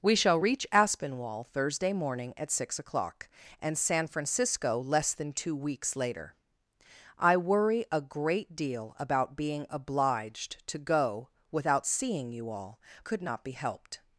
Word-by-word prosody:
We 210 +4 +6
shall 180 -5 +6
reach 230 +10 +2
Aspinwall 130 - +3
Thursday 145 +8 -1
morning 130 -9 -3
at 150 -1 -6
six - - 0
o'clock, - - -5 0.3
and 155 0 -2
San 160 +1 +3
Francisco 155 - +1
less 150 +4 +2
than 145 -2 -7
two 155 +2 -2
weeks 140 -2 -3
later. 125 -2 -4 0.8
I 175 0 +7
worry 210 +5 +3
a 155 -1 +2
great 160 +7 -2
deal 125 -8 -5
about 135 -2 0
being 150 -1 -3
obliged 135 -6 -2
to 160 - -4
go 140 -6 +1 0.2
without 145 -3 +2
seeing 185 - 0
you 115 -1 -8
all, 100 0 -10 0.3
could 220 -5 -4
not 170 - -5
be 130 - -8
helped. 125 - -7
145 Hz, 150 wpm, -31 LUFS, 130-175 Hz, 0.8 s, I